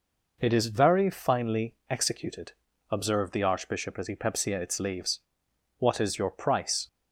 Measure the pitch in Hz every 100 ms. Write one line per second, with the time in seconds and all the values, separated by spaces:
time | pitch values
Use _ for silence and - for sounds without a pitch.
0 | _ _ _ _ 120 117 117 107 147 185
1 | 196 - - 123 117 110 113 _ _ 123
2 | - - - - 85 _ _ _ _ 107
3 | 101 104 95 107 98 92 - 101 - -
4 | 92 101 113 - - 98 90 - 98 90
5 | - - _ _ _ _ _ _ 123 -
6 | 104 - 95 - - 120 - - - _
7 | _